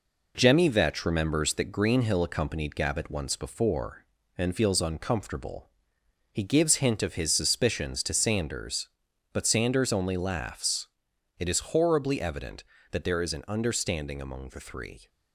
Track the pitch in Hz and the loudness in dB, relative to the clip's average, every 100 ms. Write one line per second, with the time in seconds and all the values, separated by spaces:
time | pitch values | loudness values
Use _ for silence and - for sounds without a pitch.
0 | _ _ _ - 123 147 175 107 78 - | _ _ _ 4 6 8 6 4 2 2
1 | 87 82 80 76 76 - 87 101 107 127 | 0 2 2 0 0 -2 -4 0 2 4
2 | 113 92 85 - 73 78 76 - 73 73 | 4 2 2 0 -2 -2 -4 -2 -2 -2
3 | - 73 67 - - - 113 73 58 - | -4 -6 -6 -6 -8 -2 0 0 -4 -10
4 | _ _ _ - 90 87 104 92 85 78 | _ _ _ -2 -2 2 2 2 -2 -4
5 | - 113 - 71 92 - - _ _ _ | -2 -2 -2 -8 -8 -12 -18 _ _ _
6 | _ _ _ - 98 143 160 - 135 107 | _ _ _ -8 2 2 4 4 2 2
7 | 95 - 80 - 78 - - - 73 65 | -2 -2 0 0 0 2 0 0 -6 -4
8 | - - 113 104 76 67 57 - - _ | -2 0 2 0 -2 -6 -6 -8 -8 _
9 | _ _ _ 104 - 113 117 131 127 104 | _ _ _ -2 2 2 2 2 2 0
10 | 92 92 92 87 58 - - - - _ | 0 0 -2 -4 -6 -4 -4 -4 -8 _
11 | _ _ _ _ 87 85 - 160 170 160 | _ _ _ _ -2 -2 0 2 4 2
12 | 135 139 85 71 58 50 - _ _ 90 | 2 -2 -2 -6 -10 -14 -20 _ _ -4
13 | 90 87 85 76 - 107 117 110 - 82 | 0 0 0 -4 -4 -2 0 0 -2 -4
14 | 71 69 67 65 65 73 - 67 50 50 | -4 -8 -8 -10 -12 -14 -12 -12 -12 -14
15 | - _ _ | -20 _ _